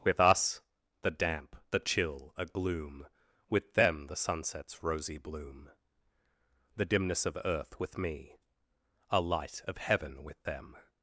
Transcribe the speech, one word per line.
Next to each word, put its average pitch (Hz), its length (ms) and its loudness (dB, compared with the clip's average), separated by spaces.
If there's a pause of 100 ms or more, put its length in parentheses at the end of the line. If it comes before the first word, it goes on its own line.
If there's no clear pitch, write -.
"'With 92 160 4
us - 420 6 (400)
the 95 100 2
damp, 80 440 -2 (140)
the - 100 0
chill, 71 580 -2
a 90 80 -4
gloom; 78 600 -4 (420)
With - 260 0
them 80 320 4
the 78 80 -8
sunset's - 640 -6
rosy 80 360 -2
bloom.' 71 540 -12 (1040)
"The 104 100 0
dimness 92 400 0
of 78 200 -4
earth 80 340 -4
with - 180 -6
me, 76 380 -6 (760)
a 98 120 4
light 85 460 -2
of 95 100 -8
heaven 69 460 -2
with 73 200 -14
them. 73 340 -10 (260)